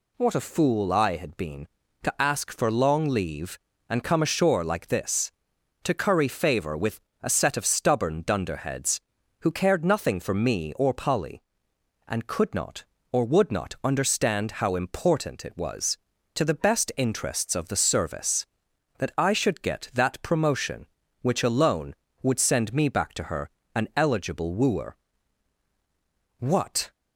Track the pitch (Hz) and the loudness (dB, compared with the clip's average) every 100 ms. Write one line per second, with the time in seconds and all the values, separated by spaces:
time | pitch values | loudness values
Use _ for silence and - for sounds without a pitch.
0 | _ _ 240 151 - - 147 110 98 95 | _ _ 0 0 -2 2 4 4 2 2
1 | 107 82 85 - 85 71 76 _ _ _ | 2 0 -8 -8 -8 -8 -14 _ _ _
2 | - - 143 143 - - 113 113 135 147 | -6 0 0 0 -6 -2 0 4 4 4
3 | 156 120 87 73 87 - _ _ _ 117 | 2 0 -2 -6 -10 -12 _ _ _ -4
4 | - 160 156 - 170 107 82 85 - 117 | 0 0 2 2 4 2 0 -4 -2 -4
5 | - - - _ _ _ _ _ - 175 | -2 -4 -4 _ _ _ _ _ -4 -2
6 | - 180 135 - 165 117 78 76 104 - | 2 2 2 2 2 2 0 -2 -2 -4
7 | _ _ 120 - 151 120 - - 175 139 | _ _ -2 2 2 0 -2 0 2 2
8 | 87 80 82 101 82 73 76 65 67 - | 0 -2 0 0 0 -6 -6 -6 -4 -4
9 | _ _ _ _ 165 - 190 190 165 208 | _ _ _ _ -4 0 2 2 2 2
10 | - 92 - 98 123 101 78 - 135 123 | 0 -2 -2 0 2 0 -4 0 0 0
11 | - 123 76 - _ _ _ _ _ _ | -2 -2 -4 -14 _ _ _ _ _ _
12 | - 117 - - 208 95 - - - _ | -6 -6 -4 -2 0 -2 -6 -12 -20 _
13 | _ 123 117 170 214 92 - - 135 135 | _ 0 4 2 4 -2 -4 -4 0 0
14 | 135 - 120 104 107 - 107 90 90 - | 0 2 2 2 -2 -2 0 0 -2 0
15 | 175 151 - 64 71 - 78 - - - | 2 2 -2 -10 -12 -6 -6 -4 -4 -6
16 | _ _ _ - 156 156 202 226 - - | _ _ _ -2 0 2 2 2 -2 -2
17 | 120 104 67 - - 90 82 98 - 113 | -2 -2 -6 -6 -4 -4 -2 0 2 2
18 | 80 - - - - _ _ _ _ _ | 0 -4 -4 -4 -6 _ _ _ _ _
19 | 135 - 175 214 214 165 - - - 120 | -4 0 0 2 0 0 -6 -6 -6 0
20 | 127 - - 160 156 131 - 62 - _ | 0 -2 -2 2 2 0 -4 -8 -14 _
21 | _ _ 127 120 123 120 156 90 71 - | _ _ -2 0 0 4 2 2 -6 -14
22 | _ _ 131 127 - 131 107 127 147 92 | _ _ 0 2 2 2 2 0 0 0
23 | 82 - 82 78 71 _ _ 117 110 - | -2 -6 -6 -6 -6 _ _ -4 -2 0
24 | 156 110 - 80 85 92 135 90 57 - | 2 2 -2 -4 -4 2 2 2 -6 -14
25 | _ _ _ _ _ _ _ _ _ _ | _ _ _ _ _ _ _ _ _ _
26 | _ _ _ _ 123 180 98 - - _ | _ _ _ _ 0 0 0 -6 -8 _
27 | _ | _